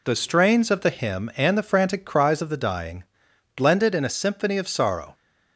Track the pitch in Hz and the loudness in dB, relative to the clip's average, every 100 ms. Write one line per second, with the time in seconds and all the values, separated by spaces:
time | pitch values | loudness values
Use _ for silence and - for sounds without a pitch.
0 | - 117 - 165 190 233 226 190 175 - | -2 -4 0 2 4 4 2 0 0 -2
1 | 113 95 113 - 143 208 208 190 190 170 | -6 -4 -6 0 0 0 2 2 2 -2
2 | - 151 143 156 160 151 117 90 82 87 | -2 2 2 2 -4 -4 -4 -4 -8 -12
3 | - _ _ _ _ - 139 190 220 180 | -16 _ _ _ _ 0 2 4 2 0
4 | 135 - 196 196 208 196 - - 113 87 | -2 -2 -4 -2 -2 -2 -4 0 0 0
5 | 71 - _ _ _ | -8 -20 _ _ _